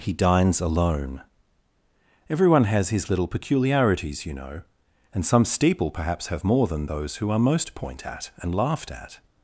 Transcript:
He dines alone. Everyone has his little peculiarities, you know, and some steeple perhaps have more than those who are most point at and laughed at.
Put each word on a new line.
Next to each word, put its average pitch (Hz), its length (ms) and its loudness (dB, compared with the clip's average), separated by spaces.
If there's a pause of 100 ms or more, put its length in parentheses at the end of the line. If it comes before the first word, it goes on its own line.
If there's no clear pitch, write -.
He 98 120 -4
dines 90 460 4
alone. 80 600 -2 (1040)
Everyone 160 360 6
has 101 260 2
his 101 180 0
little 90 200 0
peculiarities, 127 960 0
you 78 80 -8
know, 67 280 -12 (520)
and 90 140 -2
some 120 180 4
steeple 147 460 0
perhaps 82 380 -6
have 80 160 -6
more 117 240 2
than 76 200 -4
those 76 320 -6
who 107 120 -4
are 107 100 0
most 139 360 0
point 64 300 -12
at - 260 -12 (100)
and 87 120 -4
laughed 131 380 -4
at. - 280 -16 (240)